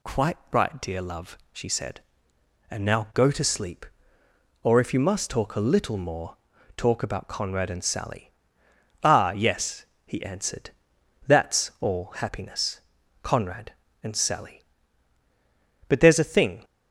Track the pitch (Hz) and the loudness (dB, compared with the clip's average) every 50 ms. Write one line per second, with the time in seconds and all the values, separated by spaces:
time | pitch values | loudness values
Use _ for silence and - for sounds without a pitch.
0 | _ - - - 135 160 - - _ _ - 120 104 - - 135 - - 95 92 | _ -4 0 2 2 2 0 -4 _ _ 0 0 0 0 -2 -8 -8 -6 -6 -6
1 | 90 90 87 82 90 - - - _ _ _ - - - - - 73 60 - - | -6 -6 -8 -10 -12 -14 -18 -20 _ _ _ -14 -8 -6 -6 -6 -6 -8 -12 -14
2 | _ _ _ _ _ _ _ _ _ _ _ _ _ _ - 107 101 104 107 113 | _ _ _ _ _ _ _ _ _ _ _ _ _ _ -8 -4 0 0 0 0
3 | 104 - - 117 127 143 143 - 147 - - - 104 87 - _ - - _ _ | 0 -2 2 4 4 4 2 0 -2 -2 -2 -4 -6 -10 -10 _ -18 -20 _ _
4 | _ _ _ _ _ _ _ _ _ _ _ _ _ 120 113 123 123 - - 127 | _ _ _ _ _ _ _ _ _ _ _ _ _ 4 4 4 4 4 0 2
5 | 135 175 214 196 - - - 113 104 - - 110 104 120 170 202 - - 113 98 | 2 2 0 0 -4 -2 -2 -2 -2 -2 -2 -2 2 2 2 2 2 -2 -6 -6
6 | 90 85 82 82 82 82 - _ _ _ _ _ _ _ - - - 120 117 - | -6 -8 -8 -8 -10 -12 -14 _ _ _ _ _ _ _ -10 0 2 2 2 2
7 | - 113 107 95 - - - - 104 95 95 95 92 90 87 90 - - - - | -2 -4 -4 -8 -8 -10 -6 -6 -4 -2 -2 -2 -2 -2 -4 -6 -6 -6 -6 -6
8 | - - 50 - - _ _ _ _ _ _ _ _ _ _ _ _ _ _ _ | -8 -10 -14 -16 -18 _ _ _ _ _ _ _ _ _ _ _ _ _ _ _
9 | - 151 156 123 98 90 101 101 110 107 90 - - - - - - _ _ _ | 4 6 6 6 4 2 -2 0 0 0 0 0 -6 -8 -8 -12 -20 _ _ _
10 | _ _ - - - 101 95 92 - - - - _ - _ _ _ _ _ _ | _ _ -10 -8 -8 -10 -10 -8 -8 -8 -8 -10 _ -18 _ _ _ _ _ _
11 | _ _ _ _ - 131 143 143 - - - - - - _ _ - 107 92 90 | _ _ _ _ 4 4 4 4 4 2 -2 -4 -4 -4 _ _ -4 -4 -2 -4
12 | 90 - - - 123 110 - - 92 95 - - - - - - _ _ _ _ | -6 -10 -8 -8 -8 -6 -6 -10 -12 -10 -6 -6 -6 -6 -6 -10 _ _ _ _
13 | _ _ _ _ - - 143 123 101 90 90 110 107 - - _ _ _ _ _ | _ _ _ _ -2 0 0 0 0 -2 -8 -12 -14 -18 -20 _ _ _ _ _
14 | - 113 104 - - - 92 82 - - - - _ _ _ _ _ _ _ _ | -12 -8 -4 -2 -2 -2 -4 -6 -10 -18 -20 -20 _ _ _ _ _ _ _ _
15 | _ _ _ _ _ _ _ _ _ _ _ _ _ _ _ _ - _ 143 127 | _ _ _ _ _ _ _ _ _ _ _ _ _ _ _ _ 0 _ 4 8
16 | 165 165 156 165 151 - - 208 160 98 87 107 - _ _ _ _ _ | 10 8 8 8 0 2 4 2 2 2 -2 -10 -18 _ _ _ _ _